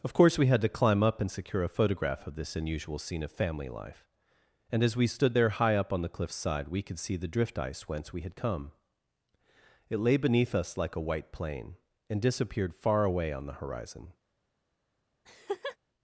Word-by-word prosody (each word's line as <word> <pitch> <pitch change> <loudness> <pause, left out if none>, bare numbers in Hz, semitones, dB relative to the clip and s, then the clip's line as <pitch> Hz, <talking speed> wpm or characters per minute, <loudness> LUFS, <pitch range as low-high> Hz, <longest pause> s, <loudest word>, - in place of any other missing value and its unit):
Of - - -4
course 170 -3 +8
we 140 - +7
had 125 -4 +6
to 110 - +3
climb 105 -4 +4
up 110 0 +3
and 100 - 0
secure 95 -1 -3
a 85 - -1
photograph 105 -5 0
of - - -10
this - - -7
unusual 80 -1 -4
scene 80 +2 -6
of 75 - -6
family 75 -5 -3
life, - - -13 0.6
and 115 - +2
as 120 -1 +4
we 125 0 +4
stood 125 +2 +2
there 115 -2 +6
high 110 +1 +3
up 100 -1 0
on 95 -3 0
the 85 - -3
cliff's - - -6
side 70 -2 -3
we 95 +3 -2
could 95 -3 -10
see 90 +2 -3
the 90 +1 -5
drift 115 +6 -1
ice 65 -2 -5
whence 75 +3 -7
we 90 - -6
had 95 -1 -10
come. 85 - -4 1.2
It 110 -1 -1
lay 120 +5 +5
beneath 125 -4 +3
us - - -2
like - - -3
a 80 - -4
white 80 -2 -4
plain, 75 -5 -8 0.3
and 105 -2 -2
disappeared 105 -8 0
far 105 -1 +2
away 90 -5 0
on 70 +1 -8
the 70 - -11
horizon. 65 +9 -10
100 Hz, 200 wpm, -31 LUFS, 80-115 Hz, 1.2 s, course